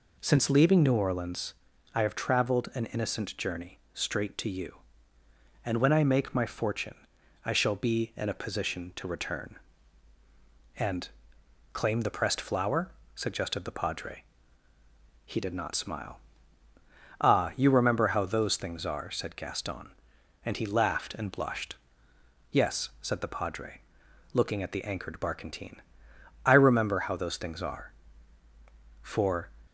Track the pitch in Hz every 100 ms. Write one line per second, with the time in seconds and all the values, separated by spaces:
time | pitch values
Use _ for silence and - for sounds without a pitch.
0 | _ _ - 143 - 139 170 190 139 117
1 | 95 90 87 87 - - _ _ _ 117
2 | 107 - - 127 123 123 - 127 113 117
3 | 110 - 101 - 98 85 87 - _ -
4 | - 107 104 - 110 92 85 - - -
5 | _ _ _ _ - - 120 113 135 156
6 | 147 131 135 131 113 - 110 - 107 -
7 | _ _ _ _ 117 110 117 101 123 113
8 | 113 - 107 95 - 101 95 92 90 -
9 | 95 85 - 76 - - - _ - -
10 | - - - - - - - - 107 92
11 | - - - - - - - - 113 113
12 | 107 - 107 - - 95 101 143 185 -
13 | - - - - 98 - 90 - 80 80
14 | - - _ _ - _ _ _ - -
15 | - - - 120 95 90 78 - - 76
16 | - - - - - _ - - - -
17 | - - 139 101 85 104 135 131 120 113
18 | 107 104 95 110 107 - 92 82 87 73
19 | 90 - 82 - 71 - - - - -
20 | _ _ _ _ 120 107 107 110 104 80
21 | - - 104 - 80 - - - _ _
22 | - - - _ - 143 110 - - -
23 | - 101 - - 85 - - - _ -
24 | - - - 123 - 104 92 98 107 95
25 | - 85 87 82 80 - - - - -
26 | - - - - 131 135 135 117 107 95
27 | - 92 87 - 85 85 80 - - -
28 | - - - - - - - - - -
29 | - - 98 87 - - -